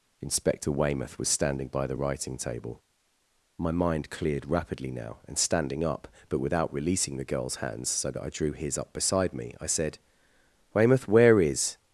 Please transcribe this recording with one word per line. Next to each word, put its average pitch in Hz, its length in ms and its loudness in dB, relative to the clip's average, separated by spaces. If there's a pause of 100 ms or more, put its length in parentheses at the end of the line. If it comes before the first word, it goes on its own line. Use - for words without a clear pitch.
(200)
Inspector - 500 -2
Weymouth 71 460 -2
was 62 120 -4
standing 69 380 0
by 67 200 -4
the 65 80 -4
writing 67 420 -4
table. 58 460 -8 (760)
My 85 140 0
mind 82 380 0
cleared 71 360 -2
rapidly 71 440 -2
now, 57 360 -10
and 71 120 -8
standing 78 460 0
up, 76 240 -4 (200)
but 76 120 -2
without 78 320 2
releasing 71 440 -2
the 67 80 -6
girl's 65 320 -4
hands, 62 360 -6
so - 220 -2
that - 100 -8
I 71 80 -6
drew 76 220 -2
his 71 260 -6
up - 160 -10
beside 92 400 0
me, 60 260 -10
I 90 60 -8
said: 78 320 -2 (760)
"Weymouth 120 340 6
where 113 320 8
is 73 380 0 (160)